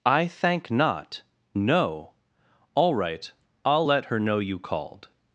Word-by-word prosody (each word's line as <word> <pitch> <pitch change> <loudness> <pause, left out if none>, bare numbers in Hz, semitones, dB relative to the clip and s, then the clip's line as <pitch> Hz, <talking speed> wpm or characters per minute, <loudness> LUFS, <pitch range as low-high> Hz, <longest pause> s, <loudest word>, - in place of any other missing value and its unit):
"I 165 +4 +5
thank 175 -4 -1
not; 115 - 0 0.3
no." 90 -6 +1 0.6
"All - - +4
right. 80 -1 -4 0.3
I'll 150 +3 +3
let 145 -1 +2
her 115 -2 -2
know 105 -1 +1
you 95 -2 -4
called." - - -8
115 Hz, 135 wpm, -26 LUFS, 100-155 Hz, 0.6 s, I